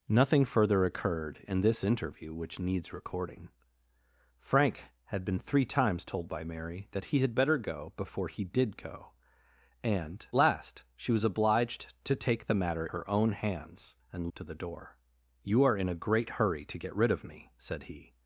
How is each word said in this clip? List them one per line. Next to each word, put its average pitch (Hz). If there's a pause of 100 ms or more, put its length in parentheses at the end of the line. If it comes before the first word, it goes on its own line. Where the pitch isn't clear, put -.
Nothing 135
further 101
occurred 85
in 92
this 110
interview 82
which 82
needs 90
recording. 90 (880)
Frank - (160)
had 95
been 95
three 139
times 110
told 85
by 80
Mary 82
that 95
he 139
had 127
better 135
go 78
before 95
he -
did 113
go; - (680)
and, 92
last, 127 (120)
she -
was 110
obliged 107 (100)
to 104
take 117
the 117
matter 85
her 85
own 104
hands, - (160)
and 85
to -
the 82
door. 85 (440)
"You 113
are 117
in 92
a 90
great 107
hurry 85
to -
get 87
rid 110
of 82
me," 78
said -
he. - (120)